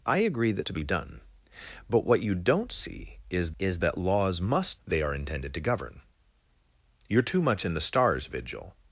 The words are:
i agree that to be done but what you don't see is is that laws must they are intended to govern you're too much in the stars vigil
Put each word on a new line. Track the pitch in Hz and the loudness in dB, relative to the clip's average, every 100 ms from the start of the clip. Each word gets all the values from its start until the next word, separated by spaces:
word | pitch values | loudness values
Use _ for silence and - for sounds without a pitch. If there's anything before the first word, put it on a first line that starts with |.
i | - 160 | 0 2
agree | 220 127 117 | 2 2 0
that | 98 | 0
to | - | -2
be | 80 | -4
done | 76 90 - - - - _ - - - - | -2 -2 -4 -16 -20 -20 _ -18 -16 -16 0
but | 113 | 2
what | 98 113 | 4 2
you | 107 | 4
don't | 92 87 165 240 | 2 4 2 2
see | - - - - - - | 0 0 -4 -14 -18 -6
is | 90 85 78 | -2 -2 -2
is | 95 87 | -2 0
that | 85 - | 0 0
laws | 92 101 98 85 | 0 2 2 0
must | 95 156 185 - - | 0 2 0 -2 -2
they | 82 | -2
are | 73 | 0
intended | 71 71 73 69 | -4 -4 -6 -6
to | 71 | -4
govern | 78 113 62 - - _ _ _ _ _ _ _ _ _ - | -2 -2 -4 -14 -20 _ _ _ _ _ _ _ _ _ 0
you're | 110 | 2
too | 117 185 | 4 2
much | 151 104 | 2 0
in | 98 | -2
the | 82 | 0
stars | - 131 123 67 - | 2 4 4 2 -4
vigil | 65 60 55 - _ _ | -8 -8 -12 -14 _ _